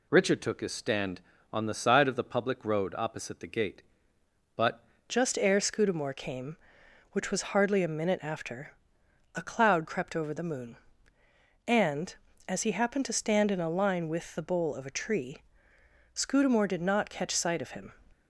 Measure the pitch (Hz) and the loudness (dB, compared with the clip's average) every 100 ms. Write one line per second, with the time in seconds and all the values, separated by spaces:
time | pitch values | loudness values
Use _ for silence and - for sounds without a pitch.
0 | _ 147 - 147 - 101 110 - - 104 | _ 4 6 0 0 -4 -6 -6 -2 0
1 | 98 90 _ _ _ 110 110 104 120 127 | 0 -6 _ _ _ -4 -4 0 6 6
2 | 135 120 - 123 113 127 107 104 95 85 | 6 0 -2 -2 -2 -4 0 0 0 -4
3 | 113 98 - - 85 113 98 - _ _ | -6 -6 -12 -12 -6 -2 -2 -4 _ _
4 | _ _ _ _ _ - 117 - _ _ | _ _ _ _ _ 0 0 0 _ _
5 | _ 240 254 - 202 202 - - 202 165 | _ 0 0 2 2 2 0 0 0 0
6 | 143 - - 131 127 160 - _ - - | -6 -6 -8 -8 -10 -14 -20 _ -20 -20
7 | _ 202 - 196 - 202 196 202 170 156 | _ -6 -4 -4 0 2 4 2 0 -2
8 | 170 185 147 156 - 120 151 _ _ _ | -2 -2 -4 -8 -10 -12 -14 _ _ _
9 | _ _ _ - - - 220 175 160 - | _ _ _ -12 -8 4 6 4 2 -6
10 | - 165 151 151 170 135 120 - _ _ | -4 -4 -4 -4 -6 -6 -8 -16 _ _
11 | _ _ _ _ _ _ - 240 170 143 | _ _ _ _ _ _ 2 4 4 0
12 | 185 - _ _ - 185 226 190 240 285 | -6 -10 _ _ -6 -2 -2 0 -2 0
13 | 254 214 - 208 208 190 165 175 202 180 | -2 -2 2 2 4 2 0 0 0 0
14 | 160 165 - - 156 180 165 131 135 - | -2 -4 -6 -10 -2 0 0 -4 -8 -10
15 | - 208 127 - _ _ _ _ _ _ | -2 -2 -4 -14 _ _ _ _ _ _
16 | _ - - 269 277 233 202 185 175 202 | _ -8 0 4 4 4 2 0 0 0
17 | - - 180 - 180 170 123 202 196 - | 0 -6 -4 0 0 -2 -4 -12 -16 -20
18 | _ _ | _ _